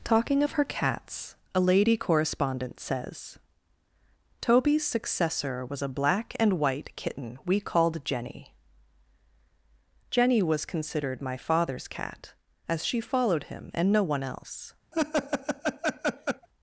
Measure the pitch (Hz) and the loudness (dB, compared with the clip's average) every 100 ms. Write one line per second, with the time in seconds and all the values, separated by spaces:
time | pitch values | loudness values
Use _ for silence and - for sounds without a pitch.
0 | - 226 233 277 285 - 285 - 139 - | 4 2 4 2 2 0 -2 0 -2 -2
1 | - - - - _ 185 185 185 208 226 | -10 -14 -14 -18 _ 2 6 6 6 2
2 | - 160 156 - 135 131 127 - - 131 | 4 2 2 -2 -2 -2 -6 -8 -4 -4
3 | - - - - _ _ _ _ _ _ | -4 -10 -16 -20 _ _ _ _ _ _
4 | _ _ _ _ - 247 285 302 - 220 | _ _ _ _ 4 4 6 2 0 -4
5 | - - 165 - 139 127 127 139 139 135 | -4 -2 -2 -2 -4 -4 -6 -4 -4 0
6 | 143 196 226 - 220 180 143 131 - - | 2 2 -2 0 2 4 0 0 -8 -8
7 | - - 120 123 180 202 - 170 165 160 | -6 -6 -10 -8 0 0 2 2 2 0
8 | - 127 123 - 139 _ _ _ _ _ | -4 -4 -4 -10 -16 _ _ _ _ _
9 | _ _ _ _ _ _ _ _ _ _ | _ _ _ _ _ _ _ _ _ _
10 | _ - 247 240 170 156 - 165 156 151 | _ 2 4 4 4 0 -2 -4 -2 -4
11 | 143 131 135 127 - 160 160 127 - - | -4 -4 -6 -6 0 0 0 -4 -8 -8
12 | 50 - - _ _ _ - 165 - 233 | -8 -10 -20 _ _ _ -4 -2 0 -4
13 | - 262 240 160 - - 120 - 185 208 | 0 0 2 0 -2 -12 -6 0 4 4
14 | 180 143 135 - - - - _ _ 330 | 2 -2 -4 -8 -12 -16 -16 _ _ -2
15 | 294 302 - - - - - - 320 - | 0 -2 -2 -6 -4 -4 -4 -4 -6 -2
16 | - - - - _ _ | -6 -4 -6 -6 _ _